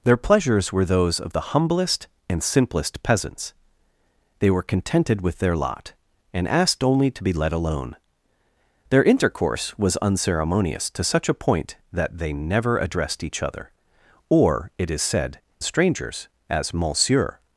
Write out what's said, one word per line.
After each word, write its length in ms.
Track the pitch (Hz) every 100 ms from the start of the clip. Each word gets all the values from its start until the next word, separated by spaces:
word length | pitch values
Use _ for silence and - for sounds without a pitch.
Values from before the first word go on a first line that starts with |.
Their 140 | 123 120
pleasures 560 | - 208 147 104 -
were 120 | 95
those 340 | 90 92 87 85
of 140 | -
the 200 | 80 -
humblest 540 | 143 160 170 185 - - _ -
and 140 | 85
simplest 600 | - 139 127 82 - -
peasants; 500 | - 110 - - - _ _ _ _ _ _ _ _ _
they 100 | 101
were 140 | 92
contented 580 | - 95 - 170 160 107
with 160 | 90 -
their 180 | 92
lot, 380 | 82 67 - - _ _ _ _
and 140 | 92 90
asked 360 | 160 180 -
only 280 | 131 135 139
to 120 | -
be 100 | 95
let 200 | 82 78
alone. 420 | 82 82 76 62 - _ _ _ _ _ _ _ _ _
Their 140 | 131
intercourse 760 | 175 254 131 - 82 60 - -
was 240 | 98 -
unceremonious 880 | 101 95 - 82 80 98 87 53 -
to 140 | -
such 260 | 90 165 -
a 60 |
point 420 | - - 90 - - _
that 240 | 90 78 82
they 160 | 80
never 460 | 71 78 104 120 120
addressed 440 | 85 87 73 -
each 200 | 78 -
other, 280 | 69 - - _ _ _ _ _ _
or, 440 | 160 98 62 - -
it 100 | 85
is 140 | 78
said, 360 | - 104 65 - _ _
strangers, 640 | - - 185 135 58 - - _ _
as 240 | 78 73
monsieur. 680 | 85 82 71 - 131 90 - _